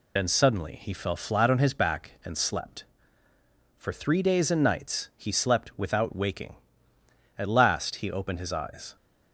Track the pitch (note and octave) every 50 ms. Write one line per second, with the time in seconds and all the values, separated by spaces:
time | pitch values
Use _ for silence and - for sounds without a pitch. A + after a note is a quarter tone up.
0 | _ _ _ G2 F#2+ E2+ - - C#3+ C3+ A2+ F#2 D#2 D#2 - - - G#2+ F#2+ -
1 | - F#2 E2+ - - - G#2+ G#2 A2+ A#2+ C3 B2 C#3+ C#3 C#3 - G2+ E2+ D#2+ D2+
2 | - - - _ _ - E2+ - - - G#2+ E2+ - - _ - - _ _ _
3 | _ _ _ _ _ _ _ _ _ _ _ _ _ _ _ _ - - F2 -
4 | - D3 D#3 F#3 F3+ F#3+ F#3 F3+ E3 - F3 D#3+ C#3+ A#2 F2 - - - - -
5 | - - _ _ - G#2+ F#2+ - - B2 A#2+ A2+ - - - - G2 - - G#2+
6 | A2+ - - F#2 G2 G2+ F2+ - - - - - _ _ _ _ _ _ _ _
7 | _ _ _ _ _ _ _ - G2+ F#2+ A2 B2 B2 G#2+ E2+ C#2+ - - - -
8 | - F#2+ E2+ F#2+ F#2 - F#2 E2+ F2+ F2 F2+ D#2+ - - - - - - - _
9 | _ _ _ _ _ _